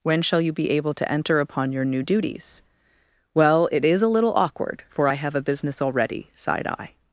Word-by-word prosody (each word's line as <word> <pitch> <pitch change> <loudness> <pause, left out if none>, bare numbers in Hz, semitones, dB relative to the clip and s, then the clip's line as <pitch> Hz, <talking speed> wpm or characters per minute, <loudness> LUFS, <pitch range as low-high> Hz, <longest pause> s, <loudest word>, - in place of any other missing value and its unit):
When 160 +1 +2
shall 170 0 +3
you 165 -1 0
be 160 +1 -2
able 150 +1 0
to - - -3
enter 155 +1 +2
upon 135 -2 -2
your 130 0 -2
new 130 0 -1
duties?' 190 +11 -2 0.7
"'Well, 160 +1 +6
it - - +1
is 175 +6 +4
a 225 - +5
little 225 0 +3
awkward, 165 - -1
for 145 -2 +1
I 135 - +3
have 145 0 -5
a 140 - +1
business 140 +1 -3
already,' 130 -4 -2
sighed - - -3
I. - - -7
150 Hz, 210 wpm, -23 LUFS, 140-165 Hz, 0.7 s, Well